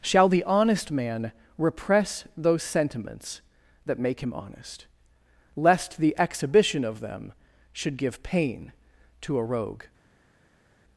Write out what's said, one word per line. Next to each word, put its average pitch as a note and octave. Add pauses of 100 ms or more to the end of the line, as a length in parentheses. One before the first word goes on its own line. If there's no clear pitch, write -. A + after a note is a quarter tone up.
Shall F#3+
the F3+
honest G#3
man A#2 (260)
repress G3 (100)
those E3
sentiments A#2 (440)
that B2
make B2+
him B2
honest, - (720)
lest E3+
the D#3
exhibition D#3+
of A2
them G#2 (400)
should C#3+
give C3+
pain A#2 (500)
to C#3+
a A#2
rogue A2+ (1080)